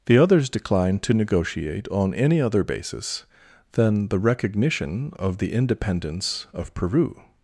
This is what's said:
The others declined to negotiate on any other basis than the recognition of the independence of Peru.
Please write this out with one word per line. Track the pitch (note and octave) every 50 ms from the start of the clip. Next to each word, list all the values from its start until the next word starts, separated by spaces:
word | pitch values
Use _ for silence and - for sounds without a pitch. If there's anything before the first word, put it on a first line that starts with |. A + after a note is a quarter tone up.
| _
The | - A#2+
others | B2 D#3+ F#3 G3 E3 C#3 B2+
declined | - G#2+ - - G#2 F#2 F2+ F#2 F#2+ G2+ -
to | - A#2+
negotiate | A2 G#2+ G#2 G2+ F2+ E2+ - - - D#2 D2+ D#2 F#2+ - -
on | - G2+ G2 F#2+ -
any | F#2+ B2+ D3 E3+ D#3+
other | C3+ A2+ A2 G#2 E2+
basis | - C2 G#1+ - - - A#1 - - - - - _ _ _ - - - _ _ _ -
than | - A2+ A2 G#2+ G#2 G2+
the | G2 - F#2
recognition | G2+ A2+ B2+ - - G2+ G#2 G#2 A#2+ D#3 - - - C#2 E2+ A2+ C#3 D3 - -
of | F#2+ F#2+ F#2 G2+
the | F#2+ E2
independence | - A2+ C3 B2 A2 - - G#2+ F2+ F2 E2 D2+ D#2 F#2 - - - - - _
of | - D#2 E2+ - _
Peru. | - F2+ F2 G#2+ D#3+ D#3+ - - - - _ _ _